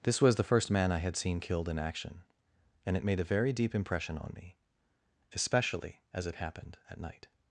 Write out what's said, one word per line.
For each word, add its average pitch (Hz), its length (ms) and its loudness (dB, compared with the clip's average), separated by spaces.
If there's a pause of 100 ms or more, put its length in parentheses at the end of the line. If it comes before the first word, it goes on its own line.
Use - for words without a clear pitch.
This - 180 2
was 131 140 8
the 104 80 2
first - 280 2
man 92 200 4
I 85 60 2
had 85 180 -2
seen 87 240 0
killed 85 300 -2
in 80 80 -2
action, 80 440 -6 (640)
and 92 120 2
it - 60 -2
made 98 160 2
a 90 40 0
very 110 300 2
deep 117 220 0
impression 87 420 -2
on - 180 -8
me, 90 220 -18 (760)
especially - 680 -2 (120)
as 90 120 -2
it 87 100 -4
happened 80 420 -8 (120)
at - 100 -14
night. - 280 -10 (240)